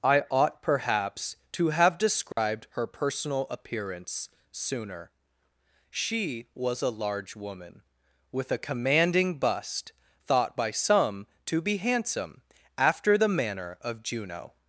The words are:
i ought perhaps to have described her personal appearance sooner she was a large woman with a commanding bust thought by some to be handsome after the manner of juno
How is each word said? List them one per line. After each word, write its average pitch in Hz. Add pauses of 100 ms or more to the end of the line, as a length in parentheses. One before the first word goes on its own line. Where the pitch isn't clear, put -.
i 143
ought 135
perhaps 110 (160)
to 170
have 170
described 110
her 117
personal 139
appearance 98 (220)
sooner 101 (800)
she 170
was 123
a 135
large 104
woman 98 (480)
with 131
a 120
commanding 160
bust - (320)
thought 127
by 113
some 117 (180)
to 160
be 202
handsome 190 (360)
after 165
the 214
manner 101
of 113
juno 90 (140)